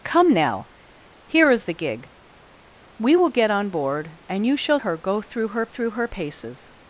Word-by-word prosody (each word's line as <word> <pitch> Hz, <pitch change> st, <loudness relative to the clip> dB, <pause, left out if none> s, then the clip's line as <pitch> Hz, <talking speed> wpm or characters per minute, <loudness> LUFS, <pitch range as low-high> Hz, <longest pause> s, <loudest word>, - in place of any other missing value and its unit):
"Come 340 Hz, -1 st, +5 dB
now, -, -, 0 dB, 0.6 s
here 315 Hz, -3 st, +5 dB
is 235 Hz, -2 st, +2 dB
the 175 Hz, -, -4 dB
gig. 135 Hz, -7 st, -7 dB, 0.9 s
We 255 Hz, +9 st, +5 dB
will 350 Hz, -1 st, +5 dB
get 235 Hz, -4 st, +2 dB
on 200 Hz, 0 st, 0 dB
board, 150 Hz, -1 st, -4 dB, 0.2 s
and 195 Hz, +4 st, -2 dB
you 275 Hz, +3 st, +3 dB
shall 290 Hz, 0 st, +2 dB
her 185 Hz, -, -3 dB
go 195 Hz, +5 st, -3 dB
through 225 Hz, 0 st, -5 dB
her 225 Hz, +1 st, -3 dB
through 230 Hz, 0 st, -5 dB
her 235 Hz, +1 st, -3 dB
paces." 145 Hz, -, -10 dB
215 Hz, 185 wpm, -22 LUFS, 165-250 Hz, 0.9 s, Come